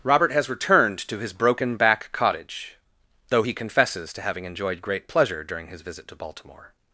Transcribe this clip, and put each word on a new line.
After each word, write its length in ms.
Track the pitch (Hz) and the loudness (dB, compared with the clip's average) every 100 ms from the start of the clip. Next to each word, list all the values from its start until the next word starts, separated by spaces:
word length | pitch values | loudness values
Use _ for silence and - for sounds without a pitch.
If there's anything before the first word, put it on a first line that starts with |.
Robert 280 | 127 147 160 | 4 4 4
has 180 | 143 131 | 2 -2
returned 480 | 123 - 185 113 92 | -6 4 6 6 -2
to 220 | - 107 | -8 -8
his 120 | 107 | -8
'broken 460 | - 117 123 123 113 | 2 2 4 -2 2
back 340 | 113 110 - | 4 4 -2
cottage,' 680 | - 113 82 78 - - - _ _ _ _ _ | 0 0 0 -10 -14 -16 -20 _ _ _ _ _
though 140 | 120 | 0
he 120 | 101 | 0
confesses 600 | - 110 - 123 92 82 | -6 -2 0 0 -2 -12
to 80 | - | -8
having 240 | 98 90 90 | -8 -6 -10
enjoyed 340 | 90 98 87 | -6 -6 -6
great 300 | - 98 - | -6 -6 -2
pleasure 340 | 165 135 80 | 0 0 -2
during 240 | 76 82 78 | -8 -10 -10
his 140 | 85 | -14
visit 260 | 87 80 67 | -14 -14 -16
to 80 | - | -14
Baltimore. 560 | 80 - - 71 - _ _ | -14 -14 -20 -20 -20 _ _